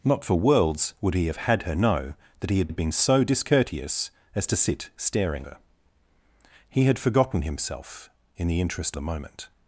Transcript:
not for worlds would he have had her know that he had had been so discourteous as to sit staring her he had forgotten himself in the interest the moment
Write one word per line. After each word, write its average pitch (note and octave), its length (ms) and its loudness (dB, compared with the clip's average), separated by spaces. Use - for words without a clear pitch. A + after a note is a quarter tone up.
not C3+ 220 0
for F2+ 140 2
worlds F2+ 600 2
would F#2+ 120 0
he F2 140 2
have D#2+ 100 -4
had A2+ 260 0
her D#2+ 120 -4
know D#2 380 0
that - 100 -6
he G2 100 2
had F2 100 0
had E2 100 -8
been D#2+ 160 0
so C3 320 2
discourteous B2 880 0
as G2+ 120 -2
to - 80 0
sit - 400 -2
staring D2+ 520 -2
her C#2 180 -14
he C3 160 2
had C3 140 4
forgotten A#2+ 440 2
himself - 680 -8
in E2+ 100 -2
the E2+ 140 0
interest - 360 -4
the D2 80 -6
moment D2+ 480 -8